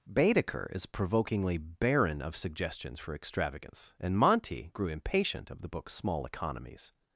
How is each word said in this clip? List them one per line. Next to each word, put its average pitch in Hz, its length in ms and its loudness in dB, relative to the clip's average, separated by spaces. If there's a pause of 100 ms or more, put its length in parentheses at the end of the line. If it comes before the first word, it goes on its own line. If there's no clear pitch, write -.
(100)
Baedeker 143 600 4
is - 140 -4
provokingly 98 720 2
barren 82 640 2
of 82 120 -4
suggestions 80 640 -4
for - 140 -6
extravagance - 880 -4
and 92 180 0
Monty 147 560 2
grew 98 140 0
impatient - 640 -2
of - 100 -10
the 90 80 -8
book's - 240 -8
small 80 320 -2
economies. - 680 -8 (240)